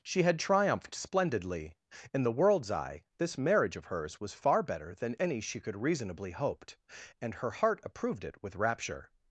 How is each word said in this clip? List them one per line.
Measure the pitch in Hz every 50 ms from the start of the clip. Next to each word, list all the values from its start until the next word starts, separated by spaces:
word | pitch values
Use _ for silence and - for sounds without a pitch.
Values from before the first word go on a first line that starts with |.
| _
She | - - 185 170
had | 175 170 160
triumphed | - - 196 196 202 185 123 92 - - -
splendidly. | - - - - 190 185 165 120 101 85 92 90 82 78 78 - _ _ _ - - - -
In | - 135 127
the | 120
world's | 117 131 175 208 208 175 117 98
eye | 101 80 67 65 71 80 _ _ _ -
this | 170 170 -
marriage | - 131 160 208 202 127 92 -
of | 82 -
hers | - 95 85 76 78 - -
was | 104 101 -
far | - - 139 160 214 185
better | - 90 78 76 82 -
than | - 123 117 120 -
any | 185 180 143 113
she | 104 - - 113
could | - 113 98
reasonably | 101 113 151 175 139 117 92 87 80 101 92
hoped, | 85 104 143 123 90 - - - - _ _ _ - - - - - _
and | 123 117 113
her | - - 117
heart | 107 - - 220 208 - -
approved | - _ - - 247 190 101 90
it | 78 - -
with | - 98 -
rapture. | 90 104 113 117 - - - 80 67 64 _ _ _ _ _